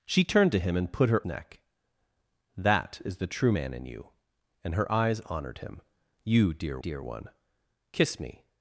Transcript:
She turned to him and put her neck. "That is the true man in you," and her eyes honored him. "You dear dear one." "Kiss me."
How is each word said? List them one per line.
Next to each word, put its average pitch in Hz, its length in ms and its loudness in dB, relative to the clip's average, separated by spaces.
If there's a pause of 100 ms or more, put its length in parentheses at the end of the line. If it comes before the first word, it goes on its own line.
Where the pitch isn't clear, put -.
She - 180 2
turned 196 280 4
to 101 80 2
him 87 160 0
and 90 180 -2
put 127 160 2
her 113 180 2
neck. - 360 -10 (960)
"That 98 480 0
is 95 120 -6
the 92 100 -4
true 120 260 2
man 69 240 0
in 62 100 -10
you," 60 260 -14 (540)
and 87 100 -4
her - 160 -2
eyes 113 320 0
honored 73 360 -8
him. - 240 -14 (420)
"You 110 300 4
dear 71 260 -6
dear 71 240 -8
one." 58 280 -10 (640)
"Kiss - 280 -2
me." - 260 -12 (160)